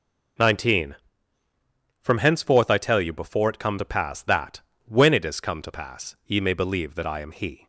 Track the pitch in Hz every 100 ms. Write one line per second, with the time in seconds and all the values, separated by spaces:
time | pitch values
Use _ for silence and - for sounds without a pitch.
0 | _ _ _ - 113 107 120 98 73 -
1 | _ _ _ _ _ _ _ _ _ _
2 | - 117 143 165 - 127 113 104 - 110
3 | 85 78 82 107 107 - 110 98 98 104
4 | 76 69 - 90 - - _ _ _ 110
5 | 147 127 87 - - 80 85 - 69 64
6 | - _ _ 101 95 90 92 95 76 85
7 | 80 76 76 - 90 67